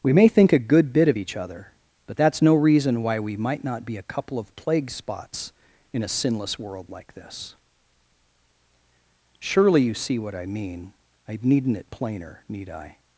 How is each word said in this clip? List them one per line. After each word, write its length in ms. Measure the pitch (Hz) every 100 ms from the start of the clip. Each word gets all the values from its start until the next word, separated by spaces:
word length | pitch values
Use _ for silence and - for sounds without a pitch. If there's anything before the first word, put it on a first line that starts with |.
We 100 | 135
may 140 | 151 220
think 240 | - 101
a 80 | 147
good 320 | 113 156 151
bit 140 | 139 160
of 120 | 113
each 200 | 92 107
other, 360 | 90 87 95 _ _ _ -
but 100 | 113
that's 240 | 156 -
no 140 | 156
reason 480 | 156 156 151 139 120
why 160 | 113 110
we 180 | 107 101
might 280 | 117 -
not 200 | 135 117
be 120 | 113 107
a 60 |
couple 360 | - - - 127
of 160 | 104
plague 360 | - - 160 131
spots 600 | - - 95 - - - _ _ _ _
in 120 | 120
a 40 | 101
sinless 500 | - 135 110 101 -
world 280 | 104 95 92
like 260 | 92 -
this. 420 | - 80 - - _ _ _ _ _ _ _ _ _ _ _ _ _ _ _ _ _ _ _
Surely 420 | - 196 202 160
you 120 | 123
see 240 | 107 - 120
what 180 | 107 95
I 100 | 92
mean, 460 | 104 98 87 92 _ _ _ -
I 100 | 110
needn't 340 | 123 139 131 104
it 140 | -
plainer, 520 | - 117 104 80 - -
need 200 | 104 95
I?" 300 | 80 76 _ _